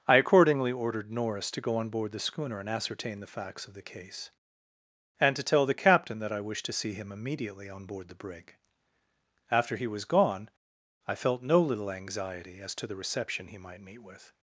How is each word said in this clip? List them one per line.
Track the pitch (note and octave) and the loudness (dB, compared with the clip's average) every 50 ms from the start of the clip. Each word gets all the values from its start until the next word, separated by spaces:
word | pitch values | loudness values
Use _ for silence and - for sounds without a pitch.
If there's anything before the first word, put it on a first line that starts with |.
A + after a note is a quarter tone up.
| _ | _
I | - B2 | 8 8
accordingly | C3 C#3+ - G3+ F#3 E3+ D3+ D3 C3+ B2+ B2 | 8 8 8 8 8 10 8 6 2 2 -2
ordered | B2+ B2+ A#2 A#2 A2 G#2+ G#2 G#2+ | -2 -2 -2 -2 -2 -4 -6 -4
Norris | A2+ A#2+ A#2+ A2+ G#2 G2+ - - | -4 -2 -2 -2 -4 -4 -6 -6
to | - - | -8 -6
go | A#2 B2 A2+ | -4 -2 -2
on | A2+ A2+ A2 | -2 -2 -2
board | G#2+ A2+ A2 G#2 | -4 -4 -4 -4
the | G#2+ G2+ | -6 -6
schooner | - - - - D3+ C3 A2+ G2 | -6 -6 -6 -6 -6 -6 -6 -6
and | G2 | -4
ascertain | G#2+ A2 A2 - - A2 - - A#2+ G#2 G2+ | -4 -4 -4 -4 -6 -8 -6 -8 -8 -8 -8
the | G2+ | -12
facts | - - - G2 F#2+ - - - | -10 -10 -10 -10 -8 -10 -12 -14
of | - F#2+ | -14 -14
the | G2 F#2+ | -16 -16
case, | - - G2+ F#2 F#2+ - - - - _ _ _ _ _ _ _ _ _ _ _ _ _ _ _ _ _ _ | -14 -14 -14 -14 -14 -14 -14 -14 -14 _ _ _ _ _ _ _ _ _ _ _ _ _ _ _ _ _ _
and | D3+ C#3 C3+ | 4 4 4
to | C#3+ C3 | 0 0
tell | - D#3 D3 C#3 | 4 4 6 6
the | C3 C3+ | 4 2
captain | - - F#3+ F#3 E3+ - - A2 A2 | 6 8 8 8 8 4 -2 -8 -6
that | G#2+ G#2 | -4 -4
I | G#2+ G#2 | -4 -4
wished | G#2 G#2+ G#2+ - - | -4 -4 -6 -6 -6
to | - G#2+ | -6 -6
see | - - A2 G2+ | -6 -6 -6 -6
him | G2 G#2 G2 | -6 -10 -10
immediately | G2+ G#2 A2+ C3 D3+ B2+ B2 G2+ F#2+ F#2+ G2+ G2 | -10 -10 -6 -6 -6 -6 -6 -8 -8 -12 -14 -14
on | F#2+ G2 G2 | -12 -14 -10
board | F#2 G2+ F#2+ F#2 F2+ | -10 -10 -10 -10 -12
the | F#2 | -14
brig; | _ - G2 F2 E2+ F2 - _ _ _ _ _ _ _ _ _ _ _ _ _ _ _ _ _ _ _ _ | _ -10 -10 -10 -12 -16 -20 _ _ _ _ _ _ _ _ _ _ _ _ _ _ _ _ _ _ _ _
after | A#2 A#2 A#2+ - A2+ | 2 2 2 2 -4
he | G2 B2 | -4 -4
was | A2+ G#2+ G#2 G2 | -4 -4 -6 -4
gone, | - E3 F#3 G3 B2+ G2 F#2+ G#2+ - _ _ _ _ _ _ _ _ _ _ _ | 2 4 4 4 4 2 -6 -10 -14 _ _ _ _ _ _ _ _ _ _ _
I | - - | -6 -6
felt | - - C3 B2 B2 B2 | 0 0 0 0 0 2
no | C3 D#3+ F3+ | 4 4 4
little | E3+ D3 A#2+ G#2 G#2 G2+ | 6 4 -2 -2 -4 -6
anxiety | F#2+ F#2+ F#2+ G2 G2 G#2 F#2+ F#2+ F2+ F2 F2 F2+ F2+ F#2+ | -6 -6 -8 -8 -6 -6 -6 -6 -8 -10 -12 -14 -14 -14
as | G2 F#2+ - | -12 -10 -8
to | - - | -8 -8
the | F#2+ G2+ | -8 -8
reception | F#2+ F#2+ - - C3 A2+ - - - F#2+ F2 | -8 -6 -6 -4 -4 -4 -4 -6 -8 -10 -12
he | A2 G2 | -16 -16
might | F#2 F#2 F2+ G2 | -16 -16 -16 -16
meet | G2+ F#2 G#2 A#2+ | -18 -18 -18 -18
with. | A2 F#2 F#2+ G2 - - _ _ _ _ | -18 -18 -20 -20 -20 -20 _ _ _ _